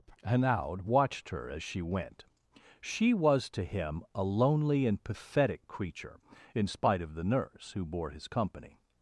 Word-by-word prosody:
Hanaud 125 -5 +2
watched 130 +3 +3
her - - -7
as - - -8
she 95 - -5
went. 90 +1 -5 0.6
She 235 +2 +3
was 150 - +4
to 100 - -3
him 85 -3 -4
a 95 - -1
lonely 135 +7 +4
and 100 -3 0
pathetic - - 0
creature, - - -9 0.4
in 100 -2 +1
spite 95 0 +2
of 80 -2 -10
the 85 +1 -7
nurse 125 +7 -1
who 95 - -4
bore 80 -1 -5
his 75 0 -12
company. - - -4
100 Hz, 160 wpm, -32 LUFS, 90-130 Hz, 0.6 s, was